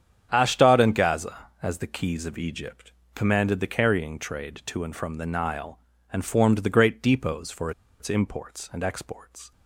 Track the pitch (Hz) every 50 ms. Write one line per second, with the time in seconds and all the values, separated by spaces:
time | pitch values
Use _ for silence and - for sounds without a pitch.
0 | _ _ _ _ _ _ - 123 127 127 - - 135 127 127 123 117 113 107 -
1 | 95 85 78 76 - - - - - - _ _ - 101 87 - - - - -
2 | - 90 85 80 82 82 73 78 85 82 76 - 73 - - _ _ - _ _
3 | _ _ _ - 107 101 104 101 104 98 101 92 95 - - - 117 117 104 92
4 | 78 76 78 76 - - 78 73 71 71 78 - _ - - 90 85 80 82 -
5 | - 82 80 78 82 82 85 85 85 82 76 71 71 82 73 _ _ _ _ _
6 | _ _ - 98 - - - 117 113 110 110 104 98 104 - 113 113 113 110 -
7 | - 123 131 131 - - 73 73 85 - - - 82 80 78 _ _ _ _ _
8 | - - 101 104 101 - - 73 - - _ - - - - 85 90 92 - -
9 | - - - - - _ _ - - - _ _ _